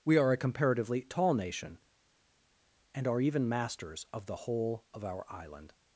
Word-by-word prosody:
We 155 0 +7
are 135 -4 +7
a 130 - +5
comparatively 125 -2 +1
tall 175 +6 +3
nation, 90 -7 -4 1.2
and 135 -1 -3
are 120 0 +2
even 145 -2 +3
masters 115 -9 -3
of 110 -3 -8
the - - -6
whole 115 -1 -3
of 110 - -12
our 95 -2 -6
island. 75 -4 -14
120 Hz, 160 wpm, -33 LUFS, 105-130 Hz, 1.2 s, We